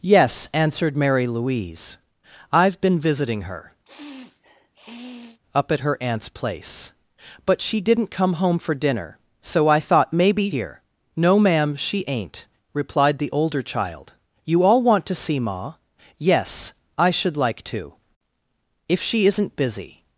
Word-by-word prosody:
"Yes," 195 +1 +4
answered 155 0 0
Mary 135 -3 +2
Louise. 115 -9 -5 0.5
"I've 180 +3 +4
been 185 -2 +3
visiting 145 -9 -1
her, 90 -2 -13 1.8
up 140 +3 0
at 150 - +1
her 145 +1 0
aunt's 115 -4 -4
place. - - -9 0.5
But 190 - +2
she 220 -1 -1
didn't 230 +1 +2
come 185 -2 -1
home 175 -2 +2
for 160 -1 -3
dinner, 135 -5 -3 0.2
so 155 -2 +2
I 150 0 +6
thought 155 - +3
maybe 200 +4 +3
here." - - -6 0.3
"No, 180 +5 +5
ma'am, 155 -8 +3
she 190 +7 -3
ain't," 110 - -6 0.3
replied 145 0 +1
the 145 +1 -4
older 150 -2 -1
child. - - -6 0.3
"You 170 +2 +3
all 220 +7 +6
want 215 -7 +3
to 185 - -2
see 155 -4 -3
Ma?" 100 -6 -6 0.5
"Yes, - - 0 0.2
I 175 +3 +4
should 175 -2 0
like 125 -5 -1
to. - - -9 0.9
If 180 +3 0
she 220 -4 +1
isn't 200 0 +1
busy." 130 -7 -5
155 Hz, 145 wpm, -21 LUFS, 135-185 Hz, 1.8 s, I